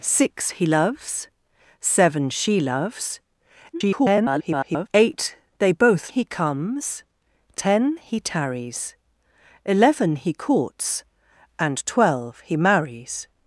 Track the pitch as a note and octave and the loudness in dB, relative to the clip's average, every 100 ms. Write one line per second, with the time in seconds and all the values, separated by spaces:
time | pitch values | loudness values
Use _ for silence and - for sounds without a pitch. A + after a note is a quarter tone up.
0 | - - C#4 - - - E3+ D#3 F3 C#4+ | -2 0 0 0 -8 -2 2 2 2 -2
1 | - - - _ _ _ _ _ - - | -10 -10 -10 _ _ _ _ _ -2 4
2 | E3+ D3+ C3+ - - G3+ C3+ B2+ F#3 - | 4 2 -4 -2 0 0 0 -2 -4 -6
3 | - - _ _ _ - - E4+ G3+ - | -10 -10 _ _ _ -20 -14 -2 -2 2
4 | C4 G3+ A#3 C#4 - D3 C3+ - G3 G#3 | 2 2 2 -2 -2 -4 -2 -4 0 2
5 | A3+ - - - _ _ G3 F3 A#3+ F3+ | 2 0 -10 -10 _ _ 0 4 4 4
6 | - B3+ - - D#3 C#3 F3 C#4 - - | 0 -6 -4 -4 -2 -2 -4 -6 -8 -12
7 | _ _ _ _ _ - G3 G#3 C4 D#4+ | _ _ _ _ _ -4 0 2 2 -2
8 | - A3 - - C#3 B2 A#2+ A#2 - _ | -6 -8 -4 -4 -4 -6 -8 -10 -12 _
9 | _ _ _ _ _ _ - G3 B3 D4+ | _ _ _ _ _ _ -2 4 4 4
10 | F#3+ D3+ F3 D3+ - B3 A#2+ - - - | 0 0 -4 -4 0 0 0 -6 -8 -8
11 | _ _ _ _ _ - D#3 C3+ - - | _ _ _ _ _ -4 -4 -2 -2 2
12 | G3+ C3 A#2+ - - B2+ F3+ G3 D3 A#2 | 4 2 -6 -16 -6 0 4 2 0 -12
13 | B2 - - _ | -14 -14 -14 _